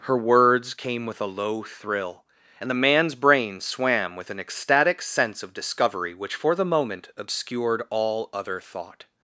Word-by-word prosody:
Her 130 0 +2
words 125 +1 +5
came 120 -2 -6
with 110 - -9
a - - -3
low 105 +3 -5
thrill, 100 -3 -6 0.4
and 125 - -7
the 125 - 0
man's 145 +4 +4
brain 125 -8 +4
swam 120 -9 0
with 90 0 -13
an 100 - -9
ecstatic 145 - +2
sense - - -1
of - - -14
discovery 85 -1 -2
which 100 +3 -7
for 155 +3 +1
the 195 - 0
moment 140 - -2
obscured 115 -1 -3
all 110 0 -2
other 100 -2 -6
thought. - - -14
115 Hz, 170 wpm, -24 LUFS, 100-130 Hz, 0.4 s, words